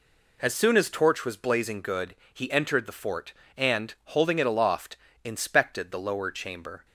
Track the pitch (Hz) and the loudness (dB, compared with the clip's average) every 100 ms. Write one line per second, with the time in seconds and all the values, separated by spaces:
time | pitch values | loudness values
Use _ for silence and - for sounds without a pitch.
0 | _ _ _ _ 123 - 220 226 170 - | _ _ _ _ -4 2 4 4 2 2
1 | 156 156 127 107 127 120 113 104 95 92 | 2 4 -4 -4 0 0 0 -6 -4 -4
2 | 90 - _ - 127 143 147 139 107 - | -4 -10 _ -10 -2 0 2 -2 -2 -8
3 | 107 85 - - - - 131 110 110 - | -6 -6 -8 -20 -20 -2 0 0 -4 -14
4 | - 151 165 165 127 110 107 85 - - | -4 0 2 2 2 4 2 2 -6 -20
5 | _ _ 117 107 - 147 127 - 90 92 | _ _ -10 -8 2 2 2 -6 -8 -6
6 | 98 101 95 - 95 90 85 92 _ | -4 -2 -4 -8 -10 -10 -14 -16 _